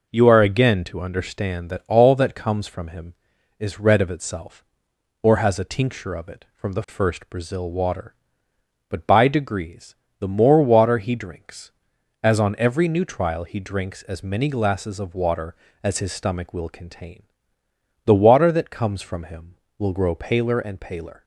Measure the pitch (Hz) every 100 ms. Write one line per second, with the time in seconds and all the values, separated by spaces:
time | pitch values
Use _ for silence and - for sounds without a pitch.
0 | _ 117 120 113 104 98 123 98 82 92
1 | 90 92 - - 98 87 87 90 _ 113
2 | 123 131 127 - 113 107 101 - 85 85
3 | 85 _ _ _ _ _ 107 95 107 104
4 | 90 85 - 85 80 _ _ _ _ _
5 | _ _ 110 107 110 95 92 - 131 -
6 | 95 85 85 85 _ _ 104 92 - -
7 | 95 - - 92 85 95 87 90 92 90
8 | - _ _ _ _ _ _ _ _ 92
9 | - 101 131 151 135 101 80 - - _
10 | _ _ 98 98 123 156 131 113 113 120
11 | 101 120 95 78 - - - _ _ _
12 | _ _ 113 110 104 104 120 127 170 165
13 | 185 - 87 80 87 104 95 98 95 -
14 | - 92 95 101 147 131 104 95 107 98
15 | 95 92 87 85 80 _ _ _ 101 -
16 | 98 - 101 90 87 90 82 - 87 -
17 | 85 90 _ _ _ _ _ _ _ _
18 | - 101 107 131 170 165 - - 110 98
19 | - 87 82 82 85 _ _ _ 101 92
20 | 90 85 - 120 117 120 104 98 - 87
21 | 82 -